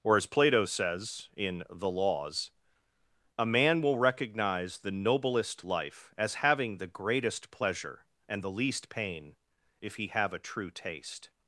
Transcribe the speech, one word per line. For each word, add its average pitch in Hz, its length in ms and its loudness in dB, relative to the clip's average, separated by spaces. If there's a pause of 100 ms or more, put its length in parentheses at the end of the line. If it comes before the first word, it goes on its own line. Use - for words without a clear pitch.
Or 107 140 8
as 101 80 2
Plato 135 400 4
says 92 680 -4
in 92 340 -4
the 90 200 -4
Laws, 90 600 -2 (880)
'A 117 80 2
man 139 360 4
will 143 180 2
recognize 107 800 0
the 98 120 -4
noblest 117 760 0
life 82 540 -4
as 107 180 0
having 135 420 2
the 92 100 -8
greatest 110 640 -2
pleasure 87 540 -4 (220)
and 101 160 -6
the 95 80 -4
least 120 380 -4
pain, 82 460 -8 (460)
if 104 160 -10
he 107 100 -6
have 101 260 0
a 87 60 -8
true 92 320 -8
taste.' - 600 -12 (160)